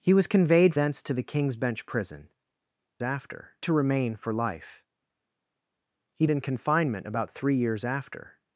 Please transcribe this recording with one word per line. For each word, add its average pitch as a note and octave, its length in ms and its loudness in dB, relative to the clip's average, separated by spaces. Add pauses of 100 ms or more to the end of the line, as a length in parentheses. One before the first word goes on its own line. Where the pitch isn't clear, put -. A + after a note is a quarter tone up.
He F#3 120 6
was F#3+ 100 4
conveyed F3 480 6
thence D3 280 0
to C#3+ 120 -4
the B2 100 -2
King's C#3+ 320 -2
Bench A#2 320 -4
Prison, D#2 420 -6 (720)
after - 580 -8
to E3+ 120 -2
remain C3+ 440 2
for A2+ 180 -6
life. A2 500 -6 (1300)
He D#3+ 120 2
in D3 120 0
confinement C3+ 680 -2
about G#2+ 260 -4
three C#3 260 -2
years A#2 280 -2
after." - 540 -10 (180)